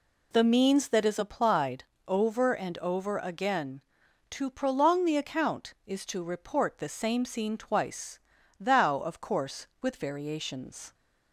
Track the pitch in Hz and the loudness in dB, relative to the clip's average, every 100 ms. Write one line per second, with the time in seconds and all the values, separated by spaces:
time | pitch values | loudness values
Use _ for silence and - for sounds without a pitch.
0 | _ _ _ 226 233 240 262 277 - 220 | _ _ _ 2 6 6 6 6 4 2
1 | 214 208 202 - 226 175 135 127 - _ | 2 -2 -6 0 2 4 0 -4 -14 _
2 | - 190 220 214 254 240 185 170 180 185 | -2 2 2 2 0 0 -4 -6 -4 -2
3 | 196 202 185 170 196 185 139 135 _ _ | -2 -4 -6 -4 -2 0 -4 -10 _ _
4 | _ _ _ - 269 - 269 262 302 359 | _ _ _ -6 -6 -2 -2 4 4 4
5 | 349 294 277 320 277 127 - - - 190 | 2 0 0 -2 -2 -2 -10 -20 -10 -10
6 | - 196 170 175 - 294 190 - 151 - | -6 -8 -6 -8 -2 0 0 -2 -10 -4
7 | 226 240 247 - 214 214 - 202 147 - | -2 0 -2 -4 -6 -6 0 0 0 -8
8 | - - _ _ _ _ 196 269 170 143 | -14 -16 _ _ _ _ 2 4 4 2
9 | - - - 190 139 - - _ 254 247 | -4 -10 -2 -2 -2 -8 -16 _ -6 -4
10 | 143 143 147 156 - 135 123 - - _ | -6 -6 -6 -6 -6 -10 -12 -16 -18 _
11 | _ _ _ | _ _ _